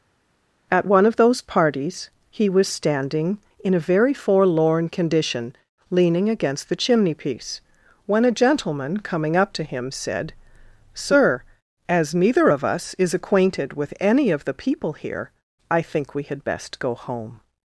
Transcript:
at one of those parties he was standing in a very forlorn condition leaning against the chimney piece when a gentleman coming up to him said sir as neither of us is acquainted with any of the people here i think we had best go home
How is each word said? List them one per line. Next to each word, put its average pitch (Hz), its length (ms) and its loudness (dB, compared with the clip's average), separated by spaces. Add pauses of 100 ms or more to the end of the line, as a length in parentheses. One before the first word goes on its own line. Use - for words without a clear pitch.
(720)
at - 160 2
one 190 220 4
of 226 80 2
those 240 280 4
parties 151 680 -2 (180)
he 208 200 0
was 190 180 2
standing 156 720 -2 (240)
in 190 100 0
a 165 140 0
very 214 260 4
forlorn 165 760 2
condition 156 680 -2 (360)
leaning 180 380 2
against 151 400 -4
the 175 80 -2
chimney 208 380 2
piece - 460 -8 (460)
when 214 180 0
a 247 100 2
gentleman 170 640 0
coming 160 400 -2
up 196 160 0
to 165 100 -8
him 131 300 -8
said 104 400 -6 (640)
sir 220 500 2 (440)
as 170 280 0
neither 247 320 4
of 143 180 2
us 120 320 -4
is 180 160 0
acquainted 185 640 0
with 143 260 -6
any 233 300 2
of 147 140 -2
the 135 100 -4
people 226 380 -4
here - 380 -10 (380)
i 170 140 2
think - 320 -6
we 143 80 -4
had 143 220 -10
best - 340 -8
go 123 160 -4
home 113 480 -10 (260)